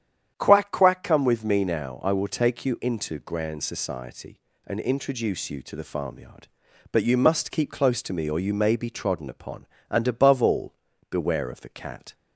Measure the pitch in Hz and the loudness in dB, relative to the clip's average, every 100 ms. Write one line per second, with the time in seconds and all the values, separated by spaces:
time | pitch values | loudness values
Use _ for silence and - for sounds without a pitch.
0 | _ _ _ _ - 202 - - 185 180 | _ _ _ _ 6 6 6 4 4 4
1 | - 156 131 117 110 101 95 80 69 64 | 0 2 4 2 2 2 2 -2 -4 -4
2 | 95 98 101 - 123 120 135 120 123 110 | -2 0 -2 0 0 0 -6 -2 -4 -4
3 | - 76 - 82 80 78 - 85 - 64 | -6 -8 -6 -6 -6 -6 -6 -6 -6 -6
4 | 62 - - - _ _ - 101 113 135 | -10 -14 -16 -20 _ _ -8 -4 -2 -2
5 | - 123 113 92 - 71 - 76 78 73 | -4 -4 -4 -4 -6 -8 -8 -10 -6 -6
6 | 69 62 - - - _ _ _ - 113 | -6 -10 -18 -20 -20 _ _ _ -2 0
7 | 110 123 143 160 - - 147 - 135 120 | 2 4 4 4 -2 -2 -4 2 2 2
8 | - 87 76 78 95 101 107 113 113 - | -4 -4 -2 -2 -2 0 2 0 -4 -4
9 | 104 87 71 - - - - _ _ 113 | -4 -2 -6 -10 -12 -12 -16 _ _ 0
10 | 120 117 139 131 113 69 50 _ _ _ | 0 4 4 6 4 2 -4 _ _ _
11 | _ 90 80 78 64 65 - - 71 58 | _ -2 0 -2 -4 -8 -16 -12 -12 -12
12 | - - _ | -16 -20 _